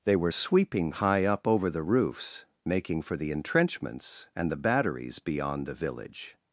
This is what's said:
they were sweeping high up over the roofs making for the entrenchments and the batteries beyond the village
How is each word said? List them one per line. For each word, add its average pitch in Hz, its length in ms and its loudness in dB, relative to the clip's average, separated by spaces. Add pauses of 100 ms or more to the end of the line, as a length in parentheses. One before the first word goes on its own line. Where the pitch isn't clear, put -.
they 101 120 4
were 85 160 2
sweeping 87 640 2
high 98 320 2
up 101 200 0
over 104 240 4
the 80 140 -4
roofs 90 600 0 (200)
making 87 360 0
for 85 160 -4
the 76 140 -4
entrenchments 73 1040 -2
and 87 140 0
the 73 140 -2
batteries 80 560 0
beyond 71 460 -2
the 69 80 -6
village 62 640 -8 (160)